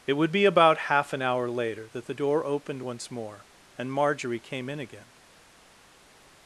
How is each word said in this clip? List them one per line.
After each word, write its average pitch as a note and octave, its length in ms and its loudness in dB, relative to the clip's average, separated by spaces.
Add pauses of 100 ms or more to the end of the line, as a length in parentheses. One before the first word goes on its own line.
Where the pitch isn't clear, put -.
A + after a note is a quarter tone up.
It C#3 60 0
would D#3 180 2
be G3+ 140 4
about E3 440 6
half C#3+ 240 2
an C3+ 100 -4
hour B2 280 0
later A2+ 400 -4
that B2 160 -10
the C3+ 80 -8
door C#3+ 340 0
opened C#3+ 380 -6
once B2 280 -10
more G#2+ 360 -12 (320)
and B2+ 140 -6
Marjorie C#3 480 -2
came C3 300 -10
in D3 100 -10
again. G#2 360 -16 (1300)